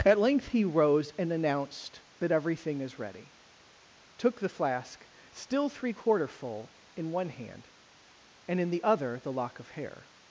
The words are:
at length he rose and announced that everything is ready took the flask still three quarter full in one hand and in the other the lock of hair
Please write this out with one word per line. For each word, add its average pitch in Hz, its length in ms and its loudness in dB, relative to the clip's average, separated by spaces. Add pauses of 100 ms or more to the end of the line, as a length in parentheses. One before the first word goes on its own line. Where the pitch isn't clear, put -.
at 208 160 8
length 254 300 4
he 220 160 2
rose 151 520 4
and 170 140 0
announced 143 680 -2 (180)
that 170 120 0
everything 156 500 0
is 131 160 -8
ready 107 420 -12 (760)
took 240 220 0
the 190 100 -2
flask - 580 -4 (240)
still 285 380 -2
three 247 240 -4
quarter 196 340 2
full 113 440 -10 (240)
in 160 160 -6
one 180 180 -4
hand 113 400 -14 (800)
and 180 120 0
in 175 100 0
the 175 140 -2
other 135 380 0
the 139 100 -6
lock 127 280 -4
of 120 100 -18
hair - 420 -12 (200)